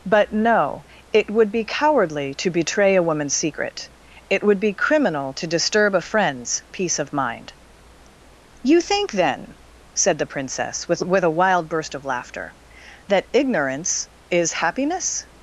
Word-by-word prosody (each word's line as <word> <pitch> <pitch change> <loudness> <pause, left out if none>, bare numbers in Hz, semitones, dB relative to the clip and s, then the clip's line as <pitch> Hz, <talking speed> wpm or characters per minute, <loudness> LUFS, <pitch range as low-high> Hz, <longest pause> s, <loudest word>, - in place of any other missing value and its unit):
But 210 +2 +3
no, 220 +1 +1 0.3
it 215 0 +4
would 220 -1 +3
be 230 +1 -1
cowardly 180 - +1
to 190 - -2
betray 190 +3 +2
a 185 - +5
woman's 150 -4 -1
secret; 160 -3 -4 0.4
it 195 0 +2
would 205 -1 +4
be 210 0 0
criminal 170 - +1
to 170 +3 -6
disturb 205 +5 +3
a 180 - +2
friend's 160 - -1
peace 175 -5 -2
of 145 - -7
mind." 135 -2 -4 1.1
"You 320 +7 +5
think, 405 +2 0
then," - - -2 0.4
said 185 -6 +3
the 150 - -4
princess, 135 -3 -5
with 170 -1 -1
with 185 0 +1
a 160 -1 +1
wild 180 -3 +3
burst 160 -2 -5
of 140 -1 -10
laughter, 125 -2 -7 0.5
"that 195 -3 +2
ignorance 160 - 0 0.2
is 170 -2 +2
happiness?" 270 - -1
180 Hz, 150 wpm, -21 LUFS, 155-215 Hz, 1.1 s, a